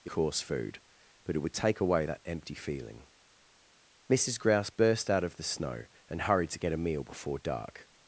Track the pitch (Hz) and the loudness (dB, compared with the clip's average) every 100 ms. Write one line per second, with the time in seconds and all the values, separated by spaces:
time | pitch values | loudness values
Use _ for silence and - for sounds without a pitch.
0 | - 85 78 - - 69 52 - _ _ | -4 0 0 0 -4 -4 -4 -10 _ _
1 | _ _ - 78 73 - 110 110 92 85 | _ _ -4 -2 -2 0 0 2 2 2
2 | 78 76 - 82 - 73 - 69 57 55 | 2 -4 -6 -8 -8 -10 -6 -6 -8 -16
3 | - _ _ _ _ _ _ _ _ _ | -20 _ _ _ _ _ _ _ _ _
4 | - 131 - 117 113 104 101 - 113 113 | 2 2 2 0 4 4 2 4 4 6
5 | - 95 87 - - - 76 62 57 - | 2 2 0 -4 -8 -4 -4 -6 -12 -20
6 | _ 82 80 95 82 - 87 80 85 76 | _ -4 2 2 2 -2 -2 0 0 -2
7 | 64 - 73 69 80 62 50 - - _ | -4 -8 -6 -4 -4 -4 -8 -16 -20 _